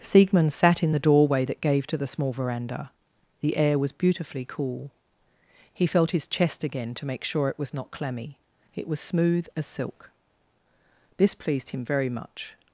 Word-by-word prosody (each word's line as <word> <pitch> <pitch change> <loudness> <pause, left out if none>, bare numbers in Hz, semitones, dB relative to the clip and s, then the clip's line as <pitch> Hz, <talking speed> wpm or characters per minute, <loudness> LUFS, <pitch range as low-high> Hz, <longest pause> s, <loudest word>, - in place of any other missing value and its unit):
Siegmund 190 -5 +6
sat 175 +4 +5
in 160 -2 +2
the 150 - +3
doorway 145 -2 +5
that - - -5
gave 140 -3 +1
to 160 - -2
the 140 -1 -4
small 135 +1 -2
veranda. 125 -1 -5 0.5
The 150 - 0
air 150 -1 +4
was 140 0 -1
beautifully 170 -8 -1
cool. 135 0 -6 0.8
He 180 - +1
felt 165 -1 +3
his 170 -5 -1
chest 175 -4 0
again 125 -5 -5
to 140 - -5
make 130 -3 -6
sure 145 -4 0
it - - -8
was 145 -2 -6
not 130 -3 -7
clammy. 130 -1 -8 0.4
It - - -8
was 155 -2 -3
smooth 170 -1 +1
as 155 -2 -3
silk. - - -6 1.1
This 195 +1 +5
pleased 140 -5 -4
him 125 - -6
very 135 +1 0
much. 120 -2 -9
145 Hz, 180 wpm, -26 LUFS, 130-165 Hz, 1.1 s, Siegmund